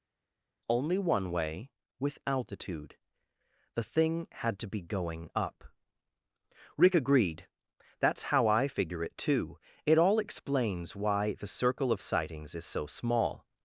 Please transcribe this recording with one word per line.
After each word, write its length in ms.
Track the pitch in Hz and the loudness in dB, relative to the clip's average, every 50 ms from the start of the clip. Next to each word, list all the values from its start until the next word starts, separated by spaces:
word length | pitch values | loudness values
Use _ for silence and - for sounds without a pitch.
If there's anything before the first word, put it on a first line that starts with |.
| _ _ _ _ _ _ _ _ _ _ _ _ _ - | _ _ _ _ _ _ _ _ _ _ _ _ _ 0
"Only 300 | 120 123 139 160 180 202 | 0 2 2 0 0 0
one 320 | 190 175 127 101 95 90 | 2 2 2 2 2 0
way. 400 | 85 87 80 78 78 90 120 - _ _ _ _ _ _ | 0 0 0 -2 -4 -8 -10 -12 _ _ _ _ _ _
With 180 | 135 143 - - _ | -4 -4 -4 -4 _
altitude. 720 | 135 135 131 120 - 101 - - - 87 76 73 - - _ _ _ _ _ _ _ _ _ _ _ _ _ _ _ _ | -2 -2 -2 -2 -6 -8 -8 -6 -6 -6 -6 -8 -12 -18 _ _ _ _ _ _ _ _ _ _ _ _ _ _ _ _
The 80 | 117 | -6
thing 460 | 110 - - 165 160 160 165 165 165 _ | -6 -2 0 2 2 2 0 -4 -6 _
had 260 | - - - 117 104 - | -10 -4 -4 -4 -2 -2
to 80 | 117 98 | -6 -4
be 140 | - 104 | -4 -6
going 480 | 87 85 104 98 87 85 82 80 82 87 _ | -4 -4 -4 -2 -2 -2 -4 -6 -8 -4 _
up." 300 | 110 98 82 _ _ - - _ _ _ _ _ _ _ _ _ _ _ _ _ _ _ _ _ - - - _ | -2 -2 -2 _ _ -20 -20 _ _ _ _ _ _ _ _ _ _ _ _ _ _ _ _ _ -20 -20 -16 _
Rick 200 | - 170 185 185 | 4 4 6 6
agreed. 540 | 165 123 123 139 131 101 87 80 - - _ _ _ _ _ _ _ _ _ _ _ | 4 2 4 4 4 4 2 -2 -8 -14 _ _ _ _ _ _ _ _ _ _ _
"That's 240 | 131 147 170 - | 0 0 0 0
how 240 | - - 151 135 120 | -4 0 2 4 4
I 220 | 107 107 113 131 143 | 4 4 2 2 0
figure 340 | - - 95 80 85 80 | 0 -2 -2 -2 -2 -4
it, 140 | 82 - _ | -4 -4 _
too. 420 | - - - 143 123 87 82 80 - _ - - _ _ | -4 0 0 2 2 0 -4 -8 -16 _ -20 -20 _ _
It 140 | 147 156 151 | 2 4 4
all 200 | 165 190 214 226 | 4 4 2 0
explains 760 | - - - - _ 139 139 135 120 107 92 87 85 82 - | -2 -4 -6 -8 _ -2 0 0 2 0 -2 -4 -6 -6 -6
why 400 | 101 101 107 101 101 104 107 - | -2 -2 0 0 0 0 -2 -2
the 120 | - - | -4 -6
circle 460 | 98 - - 123 123 131 - 139 127 | -8 -4 0 0 0 0 0 0 0
of 80 | 113 - | 0 0
sightings 540 | - - 107 85 80 78 80 78 76 76 - | 0 -2 0 0 0 -2 -8 -10 -8 -8 -8
is 100 | 82 - | -8 -8
so 220 | - - 90 76 | -4 -4 -4 -4
small. 600 | - - - - 117 120 117 101 76 - - _ _ _ _ | -4 -6 -4 -2 0 2 2 0 0 -2 -6 _ _ _ _